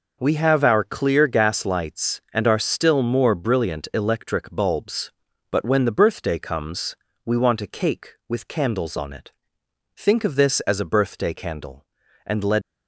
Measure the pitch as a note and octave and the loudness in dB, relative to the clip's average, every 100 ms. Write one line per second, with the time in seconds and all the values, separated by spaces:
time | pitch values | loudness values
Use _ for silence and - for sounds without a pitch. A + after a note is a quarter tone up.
0 | _ _ C3 D3+ D#3+ D#3 C3+ A2 G2+ - | _ _ -2 2 2 4 4 4 0 -2
1 | C#3 C#3 D3 A2 G#2+ G#2 G2+ F2+ D#2+ - | 2 4 4 4 2 0 -2 -2 -4 -6
2 | - - _ A2+ A2+ G#2+ - - E3 C#3+ | -8 -8 _ 0 2 2 -2 0 2 2
3 | A#2+ C3 B2 F#2+ G2+ B2+ G#2+ D#2 - A2 | 2 2 2 2 0 0 0 -4 -4 -2
4 | G#2 A2+ - F#2+ - F2 G2 D#2 - - | -2 -2 -2 -6 -4 -2 0 -2 -4 -12
5 | - _ _ _ _ F#2+ A#2 C3+ B2 A2 | -12 _ _ _ _ -2 0 2 2 4
6 | G#3+ - - E2 - D#2+ D2+ E2+ - - | 2 2 -4 -4 -4 -6 -6 -8 -10 -12
7 | _ _ - A#2+ B2 A2+ G#2 - F3 - | _ _ -4 0 2 0 -6 -4 -4 -4
8 | - _ _ A#2 - - C3+ F#2+ D#2+ - | -10 _ _ -8 -6 -2 -2 -2 -4 -6
9 | C#2+ C#2 - _ _ _ _ _ _ - | -8 -10 -18 _ _ _ _ _ _ -2
10 | - A3+ F3+ C3+ C#3 - - G2 E2+ G#2+ | 0 2 0 2 2 2 -2 -2 2 2
11 | G2+ - F2+ D#2+ F2 D#2 C#2+ C2+ _ _ | 0 -2 -4 -4 -8 -8 -10 -14 _ _
12 | _ _ - G#2+ G2+ G#2+ - _ | _ _ -6 -2 2 0 -2 _